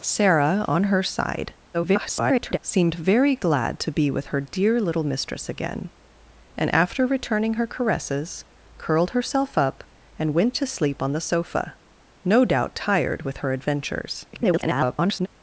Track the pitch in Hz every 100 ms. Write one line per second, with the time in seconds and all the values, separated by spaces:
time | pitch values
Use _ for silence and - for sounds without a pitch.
0 | - - 202 160 143 196 - 156 196 190
1 | 190 - - - - - - 170 170 202
2 | - - 123 - - 156 - 196 170 165
3 | 165 220 285 262 175 143 117 - - 147
4 | 147 135 - 139 139 185 202 240 190 165
5 | 151 170 - 180 - - - - 175 -
6 | - - - - - - 151 160 180 -
7 | 254 262 - 214 220 220 233 - 233 165
8 | - 139 160 - - - - - - 156
9 | 175 247 240 269 277 - 135 - - -
10 | - - 156 147 233 - 269 - 147 139
11 | 139 151 - 170 170 - - - _ _
12 | _ _ 180 226 240 135 - - - 190
13 | - - 139 - 135 131 143 147 - -
14 | - - - - 226 165 - 127 127 -
15 | 175 - 180 _